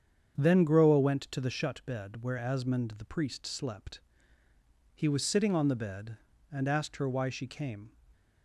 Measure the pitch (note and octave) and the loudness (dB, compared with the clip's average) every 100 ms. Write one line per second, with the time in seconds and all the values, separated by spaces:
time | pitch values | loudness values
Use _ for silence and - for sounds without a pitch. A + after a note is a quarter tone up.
0 | _ _ _ - D3+ F#3 D#3+ D#3+ D#3 D3 | _ _ _ 0 4 6 6 8 8 6
1 | C3+ C#3 - - B2+ - D3 - - A#2 | 4 0 -4 -4 -4 -4 -6 -6 -8 -8
2 | G2 A2+ B2 B2+ A#2+ C3+ B2+ B2+ A#2 G#2+ | -10 -8 -6 -4 -2 -2 -2 -2 -4 -8
3 | A2 - C#3 - - - C3+ G2+ - - | -8 -4 -4 -6 -10 -8 -8 -8 -14 -18
4 | _ _ _ _ _ _ _ _ _ _ | _ _ _ _ _ _ _ _ _ _
5 | D#3 C#3+ - G3+ G#3 F3 D3 A#2+ G#2+ F#2+ | 0 0 0 0 2 2 2 0 -4 -8
6 | A2 A2+ _ _ _ C#3 C3+ D3+ D3 - | -12 -16 _ _ _ -4 -2 -2 -4 -6
7 | C3+ B2+ C3 - B2+ - C#3+ G#2 G#2+ _ | -4 -2 -4 -6 -12 -8 -10 -10 -16 _
8 | _ _ _ _ | _ _ _ _